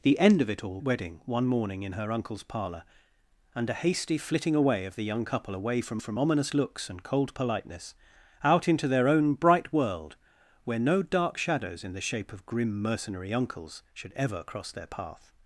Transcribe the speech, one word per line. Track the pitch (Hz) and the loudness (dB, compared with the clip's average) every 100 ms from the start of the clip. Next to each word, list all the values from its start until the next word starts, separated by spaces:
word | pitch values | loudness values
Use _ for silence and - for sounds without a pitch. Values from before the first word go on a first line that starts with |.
The | 135 139 | 4 8
end | 196 196 | 8 8
of | 107 | 4
it | 104 | -2
all | 101 92 | -6 -6
wedding | 135 120 87 82 | -2 -2 -4 -10
one | - 120 127 | -4 0 2
morning | 123 104 95 | 0 0 -4
in | 98 | -6
her | 95 107 | -6 -4
uncle's | 113 - 107 | -4 -6 -12
parlour, | - 113 98 85 - _ _ _ _ _ _ | -8 -6 -6 -8 -14 _ _ _ _ _ _
and | 127 117 | -6 -4
a | 120 | 0
hasty | 170 180 - 156 | 0 -2 -2 -4
flitting | - 156 170 | 0 -2 2
away | 151 139 104 | 4 4 2
of | 95 104 | -4 -6
the | |
young | 107 110 | -4 -2
couple | 110 123 - | -2 -4 -4
away | 95 107 123 | -6 -2 -2
from | - 110 | -2 -6
from | - 110 | -4 -2
ominous | 151 147 139 | 2 2 0
looks | 143 131 - - | 0 -2 -6 -12
and | 92 | -12
cold | - 135 135 | -2 -2 -2
politeness, | - 127 107 - 85 - - _ - _ _ | -2 -2 -2 -6 -14 -16 -20 _ -20 _ _
out | 143 170 175 | 4 4 4
into | 160 143 | 2 4
their | 131 127 | 4 6
own | 156 151 | 6 4
bright | 139 170 175 - | 4 6 6 4
world, | 156 120 87 76 - _ _ _ _ | 0 0 -2 -10 -18 _ _ _ _
where | - 117 | -4 0
no | 120 190 | 2 2
dark | 175 185 175 - | 2 0 0 -2
shadows | - 151 95 85 | -2 -2 -2 -8
in | 95 | -8
the | 95 | -6
shape | - 113 95 | -4 -4 -6
of | 98 | -12
grim | - 117 117 104 | -4 0 0 0
mercenary | 107 110 - 92 95 | -2 -2 -4 -8 -2
uncles | 117 123 - 80 - _ | -2 -2 -4 -14 -16 _
should | - - | -16 -12
ever | - 135 92 | -4 -4 -4
cross | - 107 - | -8 -10 -10
their | - 85 | -12 -10
path. | - 85 80 - _ | -10 -10 -14 -20 _